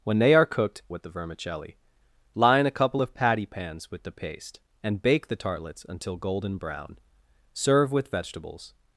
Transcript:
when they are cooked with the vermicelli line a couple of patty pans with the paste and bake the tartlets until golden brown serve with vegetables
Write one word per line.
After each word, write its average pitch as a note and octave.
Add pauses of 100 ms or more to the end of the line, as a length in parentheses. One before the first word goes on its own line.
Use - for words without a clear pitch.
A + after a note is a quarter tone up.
when G#2+
they B2+
are D#3+
cooked -
with E2+
the E2
vermicelli E2 (580)
line B2+
a C3+
couple C3+
of B2+
patty A2+
pans E2
with F2+
the F2+
paste - (240)
and G#2
bake C#3+
the A2+
tartlets E2
until F#2
golden G2
brown D2+ (560)
serve C#3
with C3+
vegetables - (240)